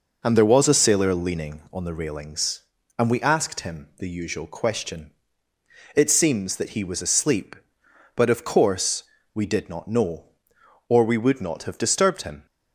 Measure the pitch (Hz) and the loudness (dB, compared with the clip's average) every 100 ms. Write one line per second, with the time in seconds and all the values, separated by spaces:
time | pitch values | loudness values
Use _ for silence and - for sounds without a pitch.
0 | _ _ 120 113 107 127 135 139 - 101 | _ _ 2 4 8 6 6 4 4 4
1 | 95 90 90 85 76 76 - 95 87 82 | 2 0 -2 -4 -8 -10 -12 -8 -8 -6
2 | 78 73 76 76 - - _ _ _ - | -8 -8 -12 -6 -6 -8 _ _ _ -4
3 | 117 123 139 156 - - 92 80 69 _ | 0 0 2 0 -2 -8 -10 -12 -16 _
4 | 90 87 85 80 80 - 113 104 - 85 | -10 -8 -8 -8 -10 -4 -4 -2 -10 -12
5 | 76 _ _ _ _ _ _ - - - | -16 _ _ _ _ _ _ -20 -2 2
6 | 147 - 160 113 92 - 101 110 90 87 | 4 4 2 0 -4 -6 -6 -6 -6 -6
7 | 87 - 151 107 - - _ _ _ _ | -2 0 2 -2 -2 -20 _ _ _ _
8 | _ - 117 117 - 190 113 90 - - | _ 0 2 2 2 2 2 2 -4 -6
9 | _ _ _ 107 101 104 - 85 80 117 | _ _ _ -6 -2 -2 -4 -12 -2 0
10 | 98 78 _ _ _ _ _ _ _ 120 | 0 -4 _ _ _ _ _ _ _ 4
11 | 113 117 123 131 90 80 - - 113 - | 4 2 2 0 -4 -8 -10 -6 -4 2
12 | 190 - - 73 _ _ _ | 0 0 -12 -14 _ _ _